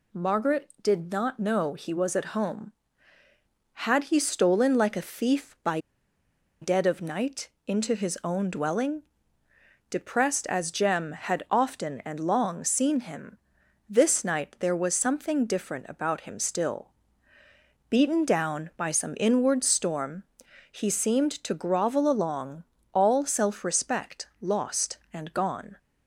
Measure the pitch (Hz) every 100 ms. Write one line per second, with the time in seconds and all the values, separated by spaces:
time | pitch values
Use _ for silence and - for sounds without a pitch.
0 | _ 175 180 208 269 294 - _ - 190
1 | 170 196 240 - 208 220 156 - - 165
2 | 180 180 - 214 196 - - _ _ _
3 | _ _ _ _ _ _ _ - - 269
4 | 285 311 - - 180 190 262 254 214 196
5 | - - 233 277 - - 175 160 _ _
6 | _ _ _ _ _ _ - 185 185 175
7 | 165 160 262 - - _ - 202 220 214
8 | 190 - 175 180 196 170 151 185 269 302
9 | _ _ _ _ _ _ _ _ _ 175
10 | - 233 269 277 - 185 165 - 202 180
11 | 160 151 - 180 - 226 254 - 214 131
12 | 156 156 165 208 202 170 - - 269 294
13 | 180 147 - - _ _ _ _ _ 208
14 | 320 - 190 156 143 _ 180 175 180 -
15 | 247 285 - 302 220 185 - 139 - -
16 | 156 156 - 101 - - 156 - - _
17 | _ _ _ - - _ _ _ _ 226
18 | 285 330 302 170 160 151 160 - 165 156
19 | 156 - 214 247 254 269 - - 180 151
20 | 135 170 - - _ - - - 208 -
21 | 220 240 294 - - 165 180 180 214 277
22 | 294 247 165 143 135 151 - _ _ 190
23 | 196 262 277 - 208 202 180 - - 233
24 | - - - _ 180 202 120 - - -
25 | _ 165 160 - 190 123 - 196 _ _